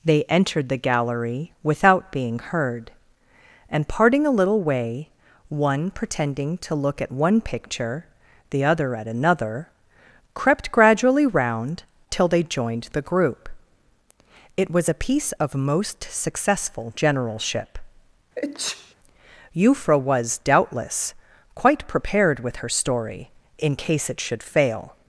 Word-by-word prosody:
They 155 -2 +3
entered 160 -5 +2
the 135 - -1
gallery 120 +3 -2
without 185 +4 +4
being 120 -4 -4
heard; 120 -5 -4 0.8
and 150 0 -1
parting 255 +7 +4
a 285 -3 +3
little 200 +1 +3
way, 130 -1 -3 0.4
one 145 +4 -1
pretending 155 - -4
to 165 - -7
look 140 -1 -2
at - - -8
one 165 - +3
picture, 125 - -7 0.4
the 140 -1 -1
other 150 -4 +1
at 110 0 -10
another, 120 +1 0 0.7
crept 280 +2 +2
gradually 245 +6 +6
round 120 - -2 0.3
till 180 - +2
they 175 -1 +3
joined 115 -8 -4
the 150 - -3
group. 165 -4 -1 1.1
It 190 -3 0
was 175 0 +2
a 165 - -1
piece 285 +4 0
of 150 -3 -3
most 145 +9 -2
successful 115 - -2
generalship. 130 -8 -1 1.8
Euphra 190 - +4
was, 125 -4 0
doubtless, - - +1 0.4
quite 265 +4 +3
prepared 170 - +1
with 125 - -6
her 120 - -8
story 120 -5 -2 0.3
in 150 -2 0
case 155 +2 -2
it - - -8
should - - -5
fail. - - 0
150 Hz, 125 wpm, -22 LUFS, 125-185 Hz, 1.8 s, gradually